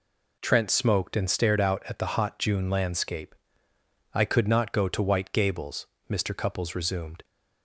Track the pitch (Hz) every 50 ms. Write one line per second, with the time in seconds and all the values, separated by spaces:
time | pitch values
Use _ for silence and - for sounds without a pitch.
0 | _ _ _ _ _ _ _ _ - - 135 117 110 95 - - - 120 107 98
1 | 92 - - 107 95 90 - - 120 107 107 104 101 95 95 - - - - -
2 | 101 92 - - 107 104 - - - 107 104 95 95 92 98 98 95 90 87 -
3 | - - 87 80 78 - - _ _ _ _ _ _ _ _ _ _ _ _ _
4 | _ _ - 107 107 - - 123 107 107 113 117 117 - - 107 98 92 - -
5 | 104 95 98 95 95 - - 110 101 98 90 85 73 73 71 - - _ _ _
6 | _ _ 104 90 - - 98 - - 101 - - 90 82 - 90 82 - 95 87
7 | 82 78 80 - - _ _ _ _ _ _ _